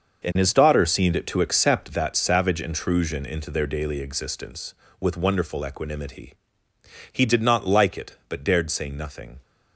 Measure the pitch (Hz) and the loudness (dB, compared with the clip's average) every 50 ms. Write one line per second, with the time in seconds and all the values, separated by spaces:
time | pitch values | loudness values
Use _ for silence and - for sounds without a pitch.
0 | _ _ _ _ - - 87 95 95 - - - 143 156 143 117 87 82 - - | _ _ _ _ -6 -2 0 2 2 4 6 6 6 8 6 6 4 2 2 2
1 | 92 87 82 82 - - - 87 87 - - - - 143 131 101 - - - 92 | 2 2 2 0 -4 -2 0 0 0 0 0 0 2 2 2 0 -2 -6 -4 -4
2 | 80 - - - - - 90 90 90 92 85 78 64 76 78 - - - 90 87 | -4 -2 -4 -4 0 2 2 2 2 0 -2 -2 -4 -6 -6 -4 -2 0 0 0
3 | 82 78 80 71 69 - 78 78 76 - 76 80 76 69 73 73 76 76 73 71 | 0 0 -4 -6 -6 -6 -8 -8 -8 -4 -2 -2 -2 -2 -2 -4 -4 -4 -4 -6
4 | 69 69 69 - 67 67 - - - 52 - - - - _ _ _ - _ _ | -6 -6 -8 -8 -6 -8 -8 -10 -10 -12 -12 -14 -14 -16 _ _ _ -20 _ _
5 | 92 92 85 87 85 98 98 92 85 - - 73 71 69 - - 78 76 76 73 | -2 0 0 2 2 2 2 2 0 -2 -4 -6 -6 -6 -6 -8 -8 -6 -6 -6
6 | 73 69 - - 57 - _ _ _ _ _ _ _ _ _ _ _ - - - | -8 -10 -10 -14 -16 -16 _ _ _ _ _ _ _ _ _ _ _ -20 -20 -20
7 | - - _ - 131 117 123 110 110 120 120 113 - 92 98 104 107 92 - 78 | -20 -10 _ 0 2 4 4 4 4 4 4 4 4 4 4 6 4 4 2 -6
8 | - - - _ _ _ 85 80 71 98 92 87 82 76 - - 76 67 69 71 | -12 -12 -18 _ _ _ -10 -4 0 2 2 2 2 0 -4 -6 -6 -6 -6 -6
9 | 76 73 - - 57 57 58 64 _ _ _ _ _ _ _ | -8 -8 -8 -14 -14 -14 -18 -20 _ _ _ _ _ _ _